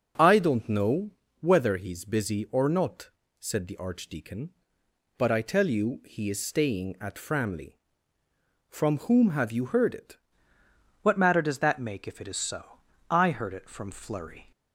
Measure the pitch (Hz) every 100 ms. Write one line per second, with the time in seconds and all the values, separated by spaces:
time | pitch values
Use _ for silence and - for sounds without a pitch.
0 | _ - 165 214 170 120 - 104 101 151
1 | 208 _ _ _ 160 180 117 92 92 87
2 | 98 110 104 104 107 131 139 175 143 -
3 | - _ _ _ - 107 92 98 92 85
4 | - 80 - 98 160 _ _ _ _ _
5 | _ _ 120 113 110 196 190 107 110 135
6 | - - 101 101 - 151 147 98 95 -
7 | 104 - - 151 113 82 - _ _ _
8 | _ _ _ _ _ _ _ - 151 147
9 | - 240 226 143 117 113 127 240 240 -
10 | - - _ _ _ _ _ _ _ _
11 | 214 196 180 170 151 135 151 139 117 98
12 | - - 98 92 - 90 - - _ _
13 | _ 165 185 127 104 92 - - 101 -
14 | - 101 80 - - _ _